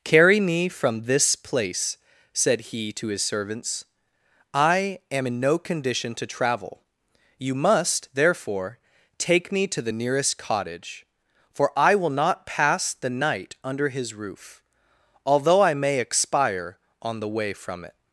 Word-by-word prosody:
Carry 175 +6 +8
me 175 -2 +1
from 115 -10 -2
this 130 +4 +5
place," - - -3 0.4
said - - +3
he 110 -3 -7
to 115 - -7
his 100 -2 -2
servants. 110 +2 -4 0.7
"I 180 +7 +2
am 135 -1 -2
in 120 0 -5
no 140 +5 +2
condition 130 -9 -4
to - - -7
travel: 120 -6 -3 0.5
you 130 0 -4
must, 175 +3 +2
therefore, 120 - 0 0.4
take 175 +2 +2
me 195 0 0
to 190 - -4
the 115 -1 -5
nearest 125 +5 0
cottage, 85 +1 -6 0.5
for - - +1
I - - +6
will 175 -5 +1
not 145 +1 -1
pass 155 +4 +2
the 130 - -6
night 145 +5 -3
under 135 +2 -2
his 125 -5 -7
roof, 105 -2 -14 0.6
although 145 +7 +5
I 170 -6 +5
may 140 -1 0
expire - - 0 0.2
on 115 -1 -6
the 105 -1 -6
way 105 -2 -3
from 90 -2 -11
it." - - -19
135 Hz, 150 wpm, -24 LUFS, 115-165 Hz, 0.7 s, Carry